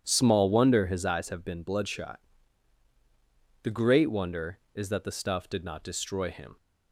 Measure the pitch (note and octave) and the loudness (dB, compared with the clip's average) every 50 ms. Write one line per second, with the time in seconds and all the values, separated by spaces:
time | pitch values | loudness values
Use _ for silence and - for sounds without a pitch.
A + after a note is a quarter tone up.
0 | _ - - - B2+ A#2+ A2 G#2 G2 F#2+ G2+ A2+ B2 C3+ B2 A2 F#2+ E2+ F#2+ F2+ | _ -2 0 4 6 6 6 6 6 6 6 6 6 6 6 4 2 0 -2 -2
1 | F2+ F#2+ F2 E2+ E2+ - F#2+ F2 E2+ F#2 F2+ E2+ D#2+ - F#2+ G#2 G2+ - - - | -2 -2 -2 -2 -4 -6 -10 -10 -8 -10 -10 -8 -6 -4 -4 -4 -4 -4 -8 -10
2 | D#2+ C#2 - _ _ _ _ _ _ _ _ _ _ _ _ _ _ _ _ _ | -10 -12 -12 _ _ _ _ _ _ _ _ _ _ _ _ _ _ _ _ _
3 | _ _ _ _ _ _ _ _ _ _ _ _ - A#2+ G#2+ G#2 A2+ A#2+ B2+ D3+ | _ _ _ _ _ _ _ _ _ _ _ _ -8 -6 -2 0 4 4 6 6
4 | D#3+ - G#2+ G2+ F#2 F2+ E2+ E2+ D#2+ E2 F#2+ _ _ _ _ G2+ G#2 F#2+ G#2 F#2+ | 4 2 0 -2 -2 -2 -4 -6 -8 -8 -10 _ _ _ _ -8 -4 -4 -4 -4
5 | - G2 - - - G#2 F#2+ F2+ - - - F#2 E2 F2 D#2 D2+ - F#2 F2 - | -4 -6 -8 -6 -4 -4 -4 -4 -4 -6 -8 -8 -6 -8 -12 -10 -10 -10 -8 -8
6 | - - G2 F#2+ F#2 E2+ - - D2 A#1 - _ _ _ _ _ _ _ | -6 -6 -4 -4 -4 -4 -6 -10 -16 -18 -18 _ _ _ _ _ _ _